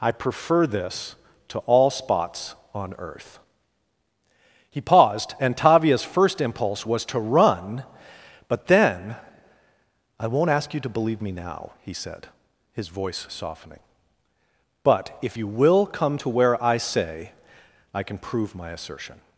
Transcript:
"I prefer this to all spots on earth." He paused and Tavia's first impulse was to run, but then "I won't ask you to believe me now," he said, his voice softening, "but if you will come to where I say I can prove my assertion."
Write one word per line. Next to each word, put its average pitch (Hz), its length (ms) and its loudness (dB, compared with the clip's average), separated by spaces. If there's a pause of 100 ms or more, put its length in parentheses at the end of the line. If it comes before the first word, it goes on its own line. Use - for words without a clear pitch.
"I 113 100 0
prefer 165 540 0
this 101 500 -6 (340)
to - 100 -6
all 127 300 6
spots - 640 -4 (180)
on 95 240 -8
earth." - 420 -14 (1300)
He - 120 -8
paused 117 580 4
and 127 160 0
Tavia's 156 480 4
first - 380 0
impulse 110 460 -4
was 113 220 -2
to 123 120 -4
run, 113 680 2 (600)
but - 200 -4
then 117 500 2 (1000)
"I 113 80 -4
won't 151 240 0
ask 147 220 -2
you 151 80 -6
to 127 80 -8
believe 110 320 -2
me 104 100 -4
now," 87 500 -12
he 98 120 -12
said, - 340 -12 (460)
his 98 160 -8
voice 92 400 -8
softening, 80 500 -12 (1040)
"but 104 380 2
if 117 180 -6
you 110 100 -6
will 156 400 4
come 147 320 -4
to 139 140 -4
where 120 340 2
I 117 140 2
say 85 540 -6 (640)
I 98 100 -6
can 101 140 -10
prove 107 380 -6
my 85 140 -12
assertion." - 500 -14 (180)